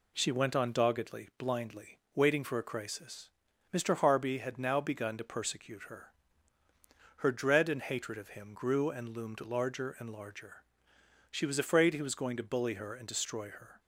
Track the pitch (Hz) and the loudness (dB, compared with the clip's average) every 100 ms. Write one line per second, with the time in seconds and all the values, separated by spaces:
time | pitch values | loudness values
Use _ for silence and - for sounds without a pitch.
0 | _ - - 127 135 139 123 117 117 120 | _ -2 0 2 2 4 2 6 6 4
1 | 110 113 107 _ 127 120 117 104 - - | -4 -10 -14 _ -2 -2 -4 -12 -18 -20
2 | _ - 143 147 135 120 - 117 104 - | _ 4 6 6 -2 -4 -2 -6 -6 -10
3 | 147 - - _ _ _ _ 180 - 170 | -12 -16 -16 _ _ _ _ -2 0 4
4 | 151 135 135 131 123 117 127 139 143 143 | 6 6 2 -2 -6 -4 0 0 0 -2
5 | 113 110 113 117 104 - - 104 - 104 | -4 -4 -6 -4 -4 -6 -12 -14 -14 -16
6 | - _ _ _ _ _ _ _ _ _ | -18 _ _ _ _ _ _ _ _ _
7 | - - 143 120 135 147 165 139 - 131 | -20 0 0 2 6 6 6 -2 -2 -6
8 | - 107 101 107 104 104 123 139 147 139 | -4 -10 -12 -16 -14 -6 0 2 2 -2
9 | 117 113 113 110 - 120 127 131 131 - | -8 -8 -8 -10 -4 -2 -2 -2 -8 -8
10 | 117 107 104 107 107 - _ _ _ _ | -12 -10 -14 -14 -18 -20 _ _ _ _
11 | _ _ _ - 151 143 135 165 165 151 | _ _ _ -2 0 0 4 6 6 4
12 | 143 - 127 120 110 127 123 101 104 123 | -6 -4 -4 -4 -2 0 0 -2 -6 -10
13 | 113 - - 113 104 - - - | -8 -6 -4 -6 -8 -12 -18 -20